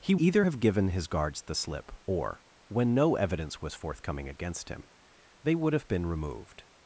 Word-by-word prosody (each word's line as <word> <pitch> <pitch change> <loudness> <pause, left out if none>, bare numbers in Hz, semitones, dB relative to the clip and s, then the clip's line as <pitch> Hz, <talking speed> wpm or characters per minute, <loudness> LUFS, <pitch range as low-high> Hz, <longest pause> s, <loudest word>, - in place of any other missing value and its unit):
He 195 - +5
either 185 +5 +6
have 165 -10 +1
given 105 -4 +4
his 90 -3 -2
guards 75 -2 -1
the - - -7
slip, - - -3 0.2
or, - - -3 0.2
when 120 +2 +3
no 150 +5 +6
evidence 85 -7 -2
was - - -7
forthcoming 70 -1 -7
against 85 +5 -7
him, - - -11 0.6
they 155 +3 +3
would 160 -1 +2
have 155 - 0
been 90 -5 0
removed. 80 -3 -7
100 Hz, 185 wpm, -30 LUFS, -, 0.6 s, either